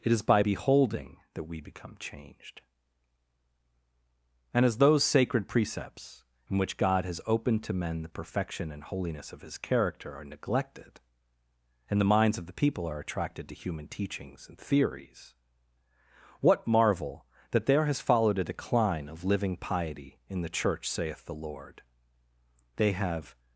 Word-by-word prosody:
It 115 Hz, -, +1 dB
is 115 Hz, -2 st, +3 dB
by 105 Hz, -, +6 dB
beholding 115 Hz, +4 st, +2 dB, 0.2 s
that -, -, -6 dB
we 80 Hz, 0 st, -9 dB
become -, -, -17 dB
changed. 70 Hz, -1 st, -13 dB, 1.9 s
And 120 Hz, +1 st, +5 dB
as 115 Hz, -3 st, +3 dB
those 145 Hz, +2 st, +7 dB
sacred 125 Hz, -6 st, +3 dB
precepts 115 Hz, -4 st, -3 dB, 0.3 s
in 95 Hz, -, +1 dB
which 95 Hz, -, -1 dB
God 95 Hz, -1 st, +2 dB
has 90 Hz, -2 st, -6 dB
opened 110 Hz, 0 st, +1 dB
to -, -, -3 dB
men 85 Hz, -3 st, -3 dB
the 80 Hz, -, -10 dB
perfection 80 Hz, 0 st, -5 dB
and 75 Hz, 0 st, -13 dB
holiness 85 Hz, -3 st, -6 dB
of -, -, -15 dB
His -, -, -11 dB
character 70 Hz, -, -1 dB
are 70 Hz, +2 st, -12 dB
neglected, 70 Hz, +1 st, -5 dB, 0.9 s
and 100 Hz, -, +1 dB
the 100 Hz, -, +4 dB
minds 110 Hz, +2 st, +5 dB
of 85 Hz, -, -9 dB
the 90 Hz, -, -14 dB
people 145 Hz, -8 st, 0 dB
are 75 Hz, -3 st, -5 dB
attracted -, -, -6 dB
to -, -, -11 dB
human 80 Hz, -4 st, -8 dB
teachings 100 Hz, -2 st, -9 dB
and -, -, -21 dB
theories, 135 Hz, -, -1 dB, 1.1 s
what -, -, +5 dB
marvel 115 Hz, -4 st, +2 dB, 0.3 s
that -, -, +1 dB
there 150 Hz, +3 st, +5 dB
has 145 Hz, -3 st, -1 dB
followed 115 Hz, -5 st, +3 dB
a 95 Hz, -, 0 dB
decline 95 Hz, -9 st, -1 dB
of 80 Hz, +3 st, -13 dB
living 95 Hz, -2 st, +1 dB
piety 75 Hz, -9 st, -5 dB
in 95 Hz, -2 st, -4 dB
the 85 Hz, -, -4 dB
church. -, -, -1 dB
Saith -, -, -3 dB
the -, -, -8 dB
Lord, 75 Hz, -1 st, -11 dB, 0.9 s
"They 105 Hz, -2 st, +2 dB
have 85 Hz, -, -4 dB
95 Hz, 155 wpm, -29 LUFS, 80-115 Hz, 1.9 s, those